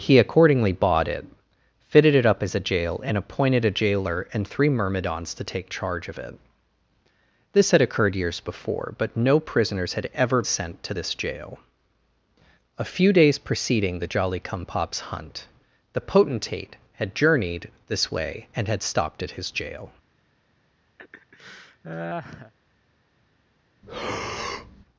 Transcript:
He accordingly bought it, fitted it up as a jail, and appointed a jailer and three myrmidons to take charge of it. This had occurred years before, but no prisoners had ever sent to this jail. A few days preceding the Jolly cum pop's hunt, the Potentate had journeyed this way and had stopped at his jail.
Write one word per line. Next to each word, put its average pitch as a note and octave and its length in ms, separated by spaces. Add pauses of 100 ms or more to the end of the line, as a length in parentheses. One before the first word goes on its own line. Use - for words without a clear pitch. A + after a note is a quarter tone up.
He C#3 160
accordingly B2+ 540
bought F2 360
it, E2 200 (560)
fitted D3+ 320
it B2 100
up G#2+ 160
as G2+ 140
a F#2 100
jail, E2+ 380
and A#2 120
appointed B2+ 480
a G#2+ 80
jailer G2 640
and G#2+ 140
three C#3+ 200
myrmidons F#2+ 680
to - 80
take - 260
charge F2 400
of - 80
it. - 220 (1120)
This G3+ 160
had D3+ 140
occurred G2+ 320
years F2 240
before, - 580
but - 180
no C3 240
prisoners G2+ 540
had - 220
ever B2+ 280
sent E2+ 400
to - 100
this F2+ 240
jail. - 460 (1160)
A A#2+ 80
few F#3 280
days D#3+ 260
preceding G2 640
the F2+ 80
Jolly F#2 320
cum F2 260
pop's - 480
hunt, - 320 (460)
the A#2+ 80
Potentate A#2+ 760 (200)
had G2+ 180
journeyed A2 560 (160)
this - 240
way D#2+ 460
and A2+ 100
had G#2 160
stopped - 400
at - 160
his F2+ 140
jail. - 400 (4000)